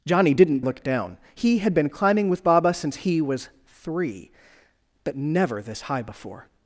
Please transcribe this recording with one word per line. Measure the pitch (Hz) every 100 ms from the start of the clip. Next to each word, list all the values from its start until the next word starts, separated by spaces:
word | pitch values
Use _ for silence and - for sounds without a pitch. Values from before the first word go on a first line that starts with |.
Johnny | - 175 175
didn't | 135 180 139
look | 127 127
down. | 135 127 92 92 -
He | - 233 240
had | 208
been | 165 147
climbing | - 196 208 196
with | 180
Baba | 175 170 175
since | 175 151 -
he | 185 165
was | 143 131 - _ _
three, | _ - 165 160 95 - _ - - _ _ _ _
but | - 135
never | 147 170 180 104
this | 107 104
high | - 135
before. | 104 - 98 95 - _